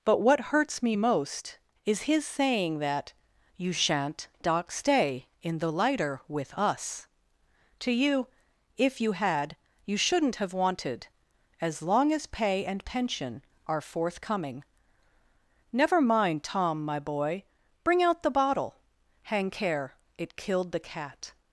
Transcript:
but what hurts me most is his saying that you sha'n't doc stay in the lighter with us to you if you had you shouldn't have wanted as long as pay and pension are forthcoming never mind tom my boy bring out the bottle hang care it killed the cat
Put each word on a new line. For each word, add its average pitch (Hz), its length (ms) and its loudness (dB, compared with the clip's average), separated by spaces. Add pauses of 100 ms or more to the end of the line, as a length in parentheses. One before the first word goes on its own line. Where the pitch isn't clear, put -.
but 214 160 4
what 269 200 6 (100)
hurts 294 320 0
me 226 160 0
most 202 640 0 (260)
is 208 180 0
his 302 220 2
saying 202 540 0
that 143 340 -2 (440)
you 180 160 -2
sha'n't 147 560 0 (140)
doc 170 280 0
stay 170 560 2 (160)
in 165 160 -4
the 165 140 0
lighter 180 560 0
with 147 280 -6
us - 500 -4 (720)
to 254 100 -2
you 262 380 2 (480)
if 262 240 2
you 220 120 2
had 160 440 -2 (280)
you 202 120 -2
shouldn't 311 400 2
have 185 160 -4
wanted 185 560 -2 (520)
as 160 220 -4
long 247 300 4
as 302 140 -4
pay 196 380 -2
and 196 200 -6
pension 147 580 -6 (240)
are 156 140 -2
forthcoming 165 840 -4 (1080)
never 320 280 4
mind 214 440 4
tom 160 400 0
my 147 160 -2
boy 147 420 -2 (400)
bring 349 200 4
out 339 200 2
the 294 80 2
bottle 269 460 0 (460)
hang 190 280 -2
care 151 460 -2 (200)
it - 200 -10
killed 180 360 -2
the 170 80 -2
cat - 520 -12 (200)